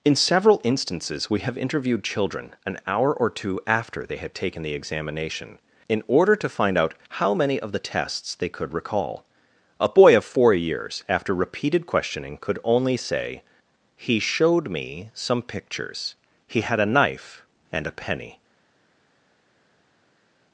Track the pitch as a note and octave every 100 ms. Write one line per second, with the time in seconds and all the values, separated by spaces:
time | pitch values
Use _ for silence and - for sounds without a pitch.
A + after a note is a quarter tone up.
0 | D3 C#3 - F3+ G#3+ G#3 A#2 C3+ - E2+
1 | - D2 - G#2 - B2+ C3 D#3 B2+ A#2
2 | - A2+ G2 C2 A#1+ - - F#2 - G2+
3 | C3+ - A2+ - G2+ F#2 - A2+ A#2 D#2
4 | C2 C#2+ D#2+ - F#2+ E2 D#2 D2 - D#2
5 | D2+ D#2 D#2 - - - _ _ - A2
6 | - C3 F#3 G#3 C#3+ - G2+ F2+ D#2+ -
7 | _ - C4 G3+ C#3 C3+ F2 G2 - F#2
8 | C#2 - - - F2 - D#2 D#2+ - G#2
9 | D2 - _ _ _ _ _ _ - F#3+
10 | F#3 A2+ - C3+ A#2+ F#2+ E2 C#2 A1 -
11 | - F#2 - F2+ F2+ - C#3+ E3+ E3 F2
12 | - D2+ C#2 D2 - F#2+ - A#2+ C3 B2+
13 | - C#2+ B1 C2 _ _ _ _ _ _
14 | - A2+ - - D#3+ E3+ C#3+ D#2+ B1+ D2+
15 | A2 - - A#2+ - G2+ _ - A#1 -
16 | - - _ _ _ A#2+ G#2 A2+ G#2 C3+
17 | G#2 C2+ - - _ _ _ E2 D2+ -
18 | - D2 A#1 - _ _ _ _ _ _
19 | _ _ _ _ _ _ _ _ _ _
20 | _ _ _ _ _